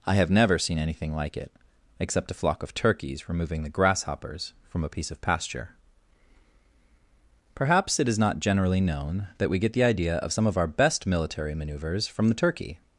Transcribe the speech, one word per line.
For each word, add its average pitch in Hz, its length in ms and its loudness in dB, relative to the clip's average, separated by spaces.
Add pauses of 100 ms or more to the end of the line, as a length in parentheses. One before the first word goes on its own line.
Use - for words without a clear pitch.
I 95 100 2
have 92 140 4
never 98 280 6
seen 82 200 -2
anything 78 380 -4
like 76 220 -4
it, - 140 -10 (480)
except - 320 -4
a - 40 -6
flock - 280 -2
of 76 100 -14
turkeys 71 560 -2
removing 82 340 -2
the 76 60 -6
grasshoppers 92 840 -2 (140)
from 85 160 -4
a 73 60 -4
piece - 220 -10
of 78 100 -14
pasture. - 540 -4 (1800)
Perhaps 175 460 2
it 143 80 2
is 113 100 2
not 107 220 2
generally 95 420 2
known 85 460 -2 (100)
that 92 120 0
we 92 100 0
get 110 140 0
the 123 100 2
idea 90 340 2
of - 160 -4
some 110 140 2
of 92 100 0
our 85 100 2
best 135 380 2
military 80 480 -2
maneuvers 78 540 -4
from 110 220 0
the 113 60 4
turkey. 165 460 -2 (180)